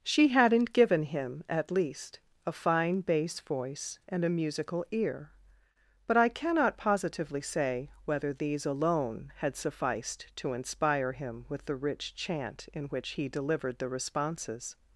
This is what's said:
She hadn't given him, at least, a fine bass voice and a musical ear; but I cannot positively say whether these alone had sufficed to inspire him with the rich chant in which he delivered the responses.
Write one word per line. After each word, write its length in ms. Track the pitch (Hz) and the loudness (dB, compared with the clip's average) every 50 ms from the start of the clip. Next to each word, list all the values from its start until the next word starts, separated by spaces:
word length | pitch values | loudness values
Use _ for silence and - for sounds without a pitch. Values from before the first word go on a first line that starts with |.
| _ | _
She 260 | - - 302 302 285 | 0 4 6 6 8
hadn't 440 | 247 269 247 226 226 233 240 226 - | 8 6 8 8 6 6 4 4 6
given 300 | 240 233 226 190 156 151 | 6 6 8 6 2 2
him, 400 | 135 160 147 135 123 131 151 - | 0 -2 -2 -2 -4 -6 -8 -6
at 240 | - 165 160 151 - | -2 -2 -2 0 2
least, 480 | 180 190 180 135 127 - - - - - _ _ _ _ _ | 2 2 2 0 -2 -10 -14 -16 -16 -20 _ _ _ _ _
a 60 | 180 | -8
fine 500 | 156 - - 175 165 165 165 170 180 190 | -8 0 2 2 4 4 2 2 0 0
bass 420 | 175 - 170 151 156 170 - - | 2 2 2 2 2 0 -6 -10
voice 580 | - - 151 131 127 131 139 - - - - _ _ | -6 -4 -4 -4 -4 -6 -8 -10 -10 -12 -12 _ _
and 160 | - 185 180 170 | -6 -2 0 0
a 60 | 170 | 0
musical 560 | 175 165 160 151 147 - 151 - 175 175 170 _ | 0 0 0 -2 -2 -4 -4 -4 -4 -6 -4 _
ear; 400 | - 220 220 156 127 139 147 147 - - - - - _ _ _ _ _ _ _ _ _ _ | -2 0 0 0 -2 -6 -10 -16 -20 -20 -20 -20 -20 _ _ _ _ _ _ _ _ _ _
but 100 | - 233 | 2 4
I 120 | 240 233 240 | 4 4 4
cannot 480 | - - 294 339 339 330 269 226 - | 2 -2 -2 0 2 4 2 2 0
positively 640 | - - 214 202 196 - 165 - - 160 139 143 143 | 0 2 2 2 2 0 -4 -4 -4 -6 -4 -4 -6
say 500 | 143 - - 165 143 131 127 123 139 - - - - | -6 -2 0 0 0 2 0 -2 -6 -10 -16 -12 -4
whether 280 | - 151 143 151 143 143 | -2 -2 -2 -2 -4 -2
these 320 | - 156 147 147 143 - | -2 -2 -2 -2 -2 -2
alone 680 | 151 139 139 156 170 175 156 135 117 110 - - 139 - | -2 0 2 2 2 2 2 0 -2 -4 -8 -12 -14 -8
had 200 | - - 143 135 | -4 -4 -4 -4
sufficed 720 | - - 151 - - 151 127 117 107 123 - - - - - _ | -2 -6 -6 -4 -2 -2 -2 -2 -2 -6 -8 -10 -12 -14 -16 _
to 160 | - - 143 123 | -6 -6 -4 -4
inspire 580 | 120 127 - - - 156 151 147 143 131 127 | -4 -6 -8 -4 0 2 2 2 2 0 -2
him 340 | 127 120 143 123 117 117 123 - | -4 -4 -8 -8 -8 -10 -8 -8
with 160 | 147 139 - | -10 -8 -4
the 100 | - 143 | -6 -6
rich 400 | 127 139 147 - - - - - | -2 -2 -4 -4 -4 -8 -12 -10
chant 540 | - - - 175 151 131 107 - - - - - | -10 -4 -4 -2 -2 -2 -6 -8 -10 -18 -12 -10
in 120 | 160 143 | -8 -8
which 260 | 139 147 131 - - | -4 -6 -6 -6 -6
he 160 | - - 147 | -6 -4 -4
delivered 520 | 131 - 151 135 143 160 156 - 127 123 _ | -4 -4 -4 -2 0 -2 0 -2 -6 -4 _
the 100 | 131 127 | -4 -4
responses. 880 | 131 127 - - _ 147 143 156 165 - - - 110 120 - - - _ _ _ _ | -4 -6 -6 -4 _ -2 -2 -2 -4 -6 -6 -8 -8 -8 -10 -14 -16 _ _ _ _